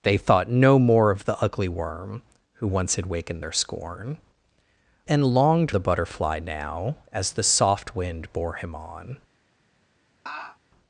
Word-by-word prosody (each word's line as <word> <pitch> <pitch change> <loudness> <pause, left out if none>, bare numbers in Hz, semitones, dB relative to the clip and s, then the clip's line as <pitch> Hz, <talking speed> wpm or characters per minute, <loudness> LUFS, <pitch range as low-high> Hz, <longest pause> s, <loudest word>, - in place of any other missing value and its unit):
They 100 - +3
thought 95 +1 +3
no 130 +2 +6
more 115 -4 +5
of 100 +1 -6
the - - -2
ugly 105 -2 -2
worm, 90 +6 -9 0.3
Who 110 - -5
once 95 -2 0
had - - -5
wakened 85 -3 -7
their - - -10
scorn; 90 - -4 0.9
And 145 -1 +3
longed 145 +5 +4
the 100 - -1
butterfly 80 -3 -2
now, 75 -2 -7 0.2
As - - -3
the - - -4
soft 100 -1 +3
wind 90 -3 -7
bore 85 0 -6
him 85 -2 -10
on. 75 +2 -15
95 Hz, 145 wpm, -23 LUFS, 85-120 Hz, 0.9 s, no